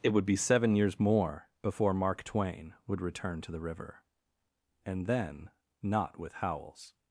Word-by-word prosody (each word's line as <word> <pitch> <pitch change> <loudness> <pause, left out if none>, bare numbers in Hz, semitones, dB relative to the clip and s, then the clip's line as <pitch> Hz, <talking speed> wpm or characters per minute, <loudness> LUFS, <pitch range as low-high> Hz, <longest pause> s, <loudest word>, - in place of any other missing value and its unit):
It - - +6
would 105 -3 +4
be 100 0 +4
seven 115 +2 +5
years 105 -2 +3
more 105 -2 +3
before 100 -3 +2
Mark 95 +1 0
Twain 90 -7 -3
would 100 -2 -3
return 90 -1 -5
to - - -11
the 80 - -7
river, 80 0 -9 0.8
and 95 -2 -5
then 115 - -2 0.3
not 105 +1 0
with - - -10
Howells. - - -6
100 Hz, 160 wpm, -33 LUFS, 90-105 Hz, 0.8 s, It